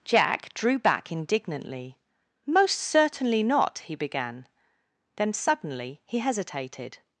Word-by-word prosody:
Jack - - +3
drew 250 +4 +1
back - - +2
indignantly. 155 -8 -4 0.5
"Most 385 +6 +4
certainly 270 -8 +3
not," 275 +6 +2
he 160 - -10
began. 125 -4 -5 0.7
Then 210 0 0
suddenly 145 - -2
he 240 - -3
hesitated. 185 - -5
210 Hz, 110 wpm, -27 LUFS, -, 0.7 s, Most